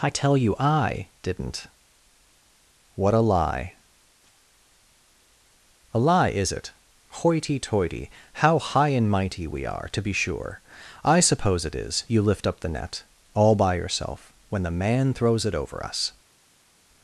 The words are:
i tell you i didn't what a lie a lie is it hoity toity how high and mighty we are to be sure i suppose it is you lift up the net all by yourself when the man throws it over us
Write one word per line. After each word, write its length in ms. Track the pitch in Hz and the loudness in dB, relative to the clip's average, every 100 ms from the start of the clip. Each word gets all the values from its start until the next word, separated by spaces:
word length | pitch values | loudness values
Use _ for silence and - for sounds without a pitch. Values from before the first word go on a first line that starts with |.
i 60 | 147 | -2
tell 260 | - 139 | 0 2
you 200 | 139 117 - | 4 2 2
i 520 | 139 151 110 - 95 _ | 2 2 0 -4 -10 _
didn't 460 | - 90 65 - - _ _ _ _ _ _ _ _ _ _ _ _ | -8 -6 -8 -10 -14 _ _ _ _ _ _ _ _ _ _ _ _
what 180 | - 98 | 0 2
a 60 | 113 | 4
lie 560 | 113 92 76 65 90 - _ _ _ _ _ _ _ _ _ _ _ _ _ _ _ _ _ _ _ _ _ | 4 4 2 -2 -8 -14 _ _ _ _ _ _ _ _ _ _ _ _ _ _ _ _ _ _ _ _ _
a 60 | 113 | 0
lie 300 | 139 180 117 | 4 4 2
is 220 | 98 95 | 0 -2
it 200 | - - _ _ _ _ - | -4 -12 _ _ _ _ -2
hoity 380 | 170 165 - 139 | 0 0 -2 -6
toity 500 | - 107 82 64 - - - - | -2 0 0 -4 -12 -18 -20 0
how 160 | 151 160 | 2 2
high 380 | - 143 147 | 2 2 2
and 160 | 131 107 | 2 2
mighty 340 | 98 95 - | 2 0 -4
we 180 | 80 71 | -8 -6
are 260 | 60 50 - | -6 -8 -6
to 100 | - | -6
be 120 | 101 | -4
sure 500 | 95 - 76 - - _ - - - | -4 -4 -6 -8 -12 _ -20 -20 -4
i 160 | 139 170 | 2 4
suppose 460 | - 156 104 90 | 4 2 2 0
it 100 | 80 | -2
is 280 | 65 53 - - | -6 -6 -6 0
you 160 | 113 | 2
lift 240 | 104 95 101 | 2 2 -2
up 140 | - | -4
the 80 | 90 | -6
net 340 | 71 - - - _ _ | -6 -8 -12 -16 _ _
all 180 | 107 107 | 2 4
by 220 | 104 95 | 6 2
yourself 580 | 90 85 - - 71 - _ _ | 0 -4 -6 -6 -10 -16 _ _
when 140 | 101 | -4
the 80 | 87 | -2
man 420 | 85 101 123 135 | -2 0 0 0
throws 320 | 123 117 113 | 0 0 2
it 80 | 107 | 0
over 320 | 80 65 50 | -4 -6 -8
us 280 | - - - - _ _ _ _ _ _ _ _ | -8 -6 -6 -8 _ _ _ _ _ _ _ _